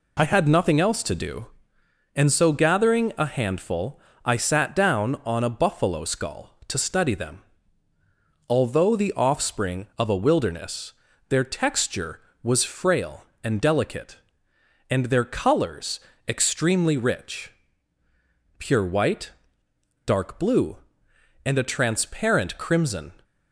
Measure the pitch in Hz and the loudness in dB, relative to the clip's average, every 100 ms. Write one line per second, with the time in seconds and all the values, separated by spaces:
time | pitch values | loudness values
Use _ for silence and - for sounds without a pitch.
0 | _ - 151 202 147 160 180 147 196 220 | _ 0 2 4 4 4 4 4 2 0
1 | - 85 80 64 113 - _ _ _ _ | -4 -4 -6 -10 -12 -20 _ _ _ _
2 | _ - 147 - 165 147 156 185 226 233 | _ 0 2 4 2 4 2 4 4 2
3 | 226 - 151 - 104 92 - 85 104 - | 0 -2 -4 -2 -2 -4 -4 -4 -4 -8
4 | _ _ - 120 - 151 139 - 196 117 | _ _ -2 0 2 0 0 0 2 2
5 | 107 - 117 117 120 117 180 - 104 80 | 0 -4 -4 -2 -2 0 -2 0 -2 -2
6 | 78 - 78 - - _ - - - 185 | -6 -6 -8 -10 -20 _ -8 -6 -2 -2
7 | 165 95 78 76 _ _ _ _ _ _ | 0 -2 -6 -14 _ _ _ _ _ _
8 | _ _ _ _ - 123 123 143 185 226 | _ _ _ _ 0 2 4 4 4 2
9 | 202 - 127 147 - - 95 92 101 - | 0 0 0 0 -4 -4 -4 -4 -10 -4
10 | 113 95 113 165 104 82 - - - _ | -2 2 4 4 2 -4 -10 -12 -12 _
11 | _ _ _ 135 131 - 269 - - - | _ _ _ 0 0 -2 -2 -2 -4 -6
12 | 80 - _ _ 113 123 - - 180 165 | -8 -12 _ _ 0 0 0 -2 0 0
13 | 82 69 - _ 117 107 151 156 107 - | -2 -12 -20 _ -4 0 2 2 -2 -8
14 | - - _ _ _ _ _ _ _ 131 | -14 -20 _ _ _ _ _ _ _ -2
15 | 123 127 120 - 247 247 92 76 - - | 2 0 0 -2 2 2 0 -6 -10 -10
16 | - _ - - - - 160 185 165 143 | -14 _ -10 -2 -2 0 2 2 2 2
17 | 120 90 - - - _ _ _ _ _ | 0 -2 -8 -14 -14 _ _ _ _ _
18 | _ _ _ _ _ _ - 123 92 95 | _ _ _ _ _ _ 0 0 2 0
19 | 120 220 - _ _ _ _ _ _ _ | 0 -2 -10 _ _ _ _ _ _ _
20 | - 98 90 - 202 233 92 - _ _ | 0 0 0 -4 0 2 0 -6 _ _
21 | _ _ _ _ 131 135 - - 120 110 | _ _ _ _ -2 0 -2 -2 -2 0
22 | - - 220 190 87 - - 170 156 95 | -6 -2 0 0 0 -8 0 0 0 -4
23 | 73 - _ _ _ | -10 -20 _ _ _